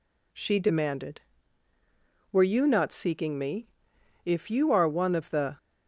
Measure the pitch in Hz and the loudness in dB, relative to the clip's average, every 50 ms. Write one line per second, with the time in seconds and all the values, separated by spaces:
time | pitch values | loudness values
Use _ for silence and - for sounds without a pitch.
0 | _ _ _ _ _ _ _ - - - 208 202 180 208 165 160 151 147 139 139 | _ _ _ _ _ _ _ -12 -4 -2 -2 0 2 2 0 2 0 -2 -4 -6
1 | 147 147 151 - _ _ _ _ _ _ _ _ _ _ _ _ _ _ _ _ | -8 -10 -12 -14 _ _ _ _ _ _ _ _ _ _ _ _ _ _ _ _
2 | _ _ _ _ _ _ - 190 190 190 208 247 277 302 247 196 156 - - - | _ _ _ _ _ _ 2 2 4 4 4 2 2 4 4 2 2 0 -4 -4
3 | - 180 160 - 170 156 147 139 139 135 165 220 233 _ _ _ _ _ _ _ | -4 -4 -2 -2 -4 -4 -2 -4 -4 -4 -4 -6 -10 _ _ _ _ _ _ _
4 | _ _ _ _ _ 175 175 165 - - 214 254 302 311 233 190 170 156 151 170 | _ _ _ _ _ -4 -4 -4 -2 -4 -2 0 2 4 4 4 4 2 2 0
5 | 185 185 175 165 160 - - 151 143 135 143 - _ _ _ _ _ | 0 0 0 -2 -2 -2 -2 -2 -2 -2 -6 -10 _ _ _ _ _